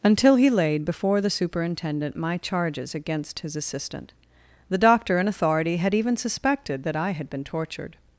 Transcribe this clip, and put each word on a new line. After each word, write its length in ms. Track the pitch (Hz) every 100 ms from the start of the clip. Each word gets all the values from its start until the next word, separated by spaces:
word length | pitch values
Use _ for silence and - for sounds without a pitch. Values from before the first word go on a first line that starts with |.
Until 320 | 208 214 269
he 140 | 262 269
laid 340 | 220 160 151
before 380 | 151 165 196 202
the 80 | 202
superintendent 840 | - 175 175 170 170 160 147 147
my 220 | - 165 175
charges 580 | - 180 170 143 -
against 440 | 160 147 156 147 -
his 160 | 156
assistant, 580 | 147 - 139 - - - _ _ _ _ _ _
the 80 | 185
doctor 420 | 226 233 - 180
in 80 | 202
authority 500 | 190 160 156 160 170
had 160 | 190
even 220 | 208 226 233
suspected 680 | 233 - 269 277 - 135
that 120 | 156 151
I 160 | 180
had 180 | 156 151
been 140 | 139
tortured. 520 | 143 160 160 - - - _